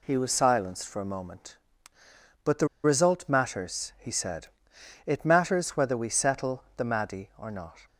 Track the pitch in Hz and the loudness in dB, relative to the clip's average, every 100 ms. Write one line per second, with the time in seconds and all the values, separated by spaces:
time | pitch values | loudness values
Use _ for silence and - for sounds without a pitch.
0 | - 135 127 - 131 120 92 87 - 104 | -2 -2 0 4 4 4 0 -10 -10 -8
1 | 98 95 90 90 - - _ _ - _ | -8 -8 -10 -14 -20 -20 _ _ -20 _
2 | - - _ _ - 143 156 _ 151 139 | -20 -20 _ _ -2 2 0 _ 2 6
3 | 175 180 - 135 123 104 90 - - _ | 4 2 0 0 0 -6 -8 -10 -10 _
4 | - - 95 82 - _ _ - - - | -8 -6 -6 -8 -12 _ _ -20 -20 -14
5 | - 143 156 170 170 185 170 - 131 123 | -4 -2 4 4 4 -2 -2 -2 0 0
6 | 113 - 139 131 131 131 _ - 120 113 | -2 0 0 0 -4 -6 _ -6 -2 -2
7 | 104 95 98 - 110 101 82 - _ | -2 -8 -12 -14 -12 -10 -12 -18 _